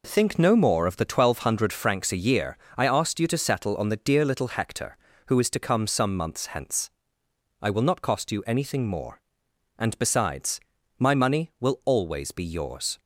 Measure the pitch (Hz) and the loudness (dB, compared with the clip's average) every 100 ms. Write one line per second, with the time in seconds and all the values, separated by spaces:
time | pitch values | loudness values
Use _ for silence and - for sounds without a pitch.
0 | - - 214 - 170 233 135 82 87 - | 0 0 2 4 6 6 4 4 0 0
1 | 113 - 123 120 117 107 107 - 113 95 | -2 4 4 4 0 2 0 0 -2 -2
2 | - 92 104 120 67 - - - 131 135 | -2 -2 0 0 -2 -10 -14 -2 2 2
3 | 160 - 165 165 - 101 104 104 104 110 | 0 -2 -2 -2 -2 -2 -2 -2 -2 0
4 | - 143 147 131 123 - - - - - | 2 2 2 0 -4 -4 -6 -8 -12 -14
5 | _ _ - 127 120 123 - 117 107 - | _ _ 2 2 2 -2 -2 0 0 0
6 | 104 95 82 - - 85 - - - _ | 0 0 -4 -6 -10 -10 -6 -6 -6 _
7 | _ _ _ _ _ _ 107 101 139 180 | _ _ _ _ _ _ -2 0 0 0
8 | - 104 - 104 104 120 139 139 113 87 | -2 -2 -2 -6 -2 -2 -2 -4 -2 -4
9 | 60 - _ _ _ _ _ _ 113 - | -6 -14 _ _ _ _ _ _ -4 0
10 | 117 123 98 69 - - _ _ _ _ | 0 0 0 -2 -6 -8 _ _ _ _
11 | 131 139 127 151 165 _ 127 - - 123 | 2 4 2 0 -4 _ -2 0 0 0
12 | 85 76 71 - 87 82 71 64 - - | 0 -6 -6 -8 -6 -4 -6 -6 -8 -8